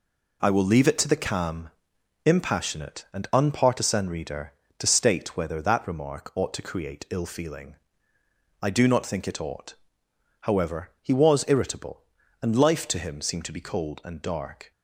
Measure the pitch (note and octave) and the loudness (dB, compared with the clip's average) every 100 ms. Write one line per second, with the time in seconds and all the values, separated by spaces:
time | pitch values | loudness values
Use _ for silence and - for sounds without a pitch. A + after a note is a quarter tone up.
0 | _ _ _ _ G3+ G2 F#2+ A#2+ C3+ - | _ _ _ _ 4 4 6 6 6 2
1 | C#3+ D3+ - G2 E2+ E2 D#2+ _ _ _ | 0 0 0 -2 -2 -6 -12 _ _ _
2 | _ _ D3+ F3 - F#2+ - D#2+ C#2+ - | _ _ 2 2 2 -2 -2 -6 -10 -14
3 | - G2 - B2+ D3 C#3+ C3 A#2+ A2 A2 | -12 -10 2 4 4 4 2 4 0 0
4 | F#2+ E2+ D#2 D2 C#2+ _ _ _ A2 - | -2 -6 -6 -8 -10 _ _ _ 0 4
5 | A#2+ E2 - - D#2+ D#2+ E2+ A#2 - E2 | 4 2 -4 -6 -4 -2 2 0 0 -8
6 | C#2+ C#2 - - F#2 - - F#2+ C#2+ C#2+ | -8 -10 -8 -4 -4 -4 -8 -8 -8 -10
7 | - F#2+ E2+ - D#2+ C#2+ C#2 D2 _ _ | -8 -6 -6 -8 -10 -10 -16 -20 _ _
8 | _ _ _ _ _ _ G#2 F#2+ B2 B2 | _ _ _ _ _ _ 0 4 4 4
9 | - G2 F#2+ - D#2 - - - _ _ | 0 -6 -6 -6 -8 -10 -16 -20 _ _
10 | _ _ _ _ - G2 E2+ D#2+ - _ | _ _ _ _ 0 0 0 -4 -10 _
11 | - C3 D#3 C#3+ - C3+ - - - - | -2 4 6 4 2 0 0 -6 -12 -14
12 | _ _ _ _ A#2+ A2 D3+ E3 - F#2+ | _ _ _ _ 0 4 4 2 -4 -6
13 | E2 D2 - F2 D#2+ D#2+ - F#2+ D#2 D2 | -6 -8 -6 -6 -8 -12 -6 -6 -4 -8
14 | D#2+ D#2+ - E2 C#2 - - _ | -12 -10 -6 -6 -8 -14 -20 _